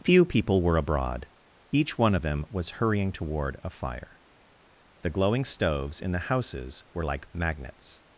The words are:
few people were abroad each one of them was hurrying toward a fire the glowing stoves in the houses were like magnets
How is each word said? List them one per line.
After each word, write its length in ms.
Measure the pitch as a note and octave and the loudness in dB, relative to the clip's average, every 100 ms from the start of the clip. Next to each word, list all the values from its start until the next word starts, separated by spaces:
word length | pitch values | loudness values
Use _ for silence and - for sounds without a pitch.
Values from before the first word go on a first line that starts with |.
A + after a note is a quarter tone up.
few 220 | - F3+ | 8 8
people 380 | F3 A#2 G#2 F#2+ | 8 4 4 4
were 140 | E2+ E2 | 4 2
abroad 500 | D2 D2 B1+ B1 - _ _ _ _ | 2 0 0 -6 -12 _ _ _ _
each 280 | C#3 D#3 - | 0 0 2
one 160 | A2+ | 2
of 80 | F#2 | 2
them 240 | D2+ D2 D2+ | 0 -2 -4
was 200 | G2 E2+ | -6 -6
hurrying 400 | - A2+ G#2 G2 | -2 0 0 -2
toward 480 | - D#2+ D#2 C#2 C2 | -4 -4 -2 -4 -6
a 40 | - | -12
fire 520 | - C2+ A#1+ - - _ _ _ _ _ _ _ _ | -8 -8 -8 -14 -20 _ _ _ _ _ _ _ _
the 100 | F2 | -4
glowing 320 | E2+ G2 B2 | 0 2 2
stoves 580 | C3+ - F#2 D2 C#2+ D2+ | -2 0 0 0 -4 -6
in 120 | F#2 | -4
the 60 | F2+ | -4
houses 680 | - C3 A#2+ C2+ B1+ - - | -2 -4 -4 -8 -10 -14 -12
were 100 | F2 | -6
like 240 | D#2 C#2 - | -4 -6 -8
magnets 680 | E2+ E2 D2+ C2+ - - - _ | -4 -4 -4 -12 -14 -18 -18 _